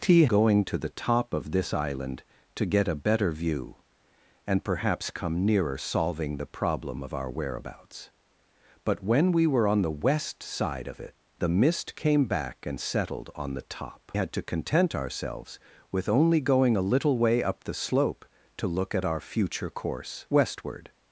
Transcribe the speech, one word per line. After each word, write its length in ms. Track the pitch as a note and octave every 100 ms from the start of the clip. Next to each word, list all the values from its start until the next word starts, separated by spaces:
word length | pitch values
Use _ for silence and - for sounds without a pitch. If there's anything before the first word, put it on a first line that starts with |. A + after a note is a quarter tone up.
"T 240 | - E3+ D3
going 380 | G#2 A2 G#2
to 140 | G2 E2
the 100 | D2+
top 460 | - - A#2+ -
of 180 | D#2 C2+
this 200 | F2+ F2
island 520 | D#2+ D2 C2+ C2+ C2 _ _ _ -
to 100 | G2
get 220 | G2+ F#2
a 80 | D2+
better 340 | G#2 A2 F#2+
view, 460 | D#2 E2 D2 A#1 - _ _ _ _ _ _
and 200 | - G2
perhaps 480 | - F2 A2 F2 -
come 340 | - E2+ E2+ G2+
nearer 320 | G#2 D2+ C2+
solving 600 | - F#2 E2 D#2+ D2+ C#2+
the 120 | C#2+
problem 540 | - F#2 D2+ C#2+ C2
of 100 | C2+
our 160 | C#2+ C2+
whereabouts. 800 | C2 C#2+ A#1 C2 - _ - - _ _ _ _ _ _ _
But 200 | - F#2+
when 260 | F#2+ A#2+ F3+
we 160 | E3+ E3
were 220 | C3 G#2
on 140 | G#2
the 80 | E2+
west 520 | D2+ A#2+ D3+ - -
side 460 | - - F#2+ C2+ B1
of 100 | C2
it 160 | G#1+ _ _ _
the 100 | E2+
mist 460 | F2 C3+ F3 -
came 320 | - D#3 D3 A#2
back 400 | E2+ C2 - D2
and 140 | C#2
settled 500 | - A2+ F2+ B1 A1+ -
on 180 | C#2+
the 80 | C2
top; 480 | - - B1 - -
had 180 | G#2 F#2
to 80 | -
content 520 | - E2+ - D#3 F#3
ourselves 640 | D#2 C2+ - C#2 A1+ A#1 - - - _
with 180 | F#2+ G2
only 320 | A2+ E3 E3
going 360 | C3+ C3 B2+ G#2+
a 120 | F#2+
little 300 | C3 D3+ B2
way 240 | A#2 A#2+
up 220 | G2 -
the 100 | -
slope 500 | - - B2+ C3 - - _ _ -
to 100 | G2+
look 260 | E2+ F#2+
at 100 | G2
our 160 | F2 D#2+
future 500 | - A2+ F#2+ - E2+
course 560 | - E2+ C2 - - -
westward. 640 | C#3+ B2+ - - A1 - _ _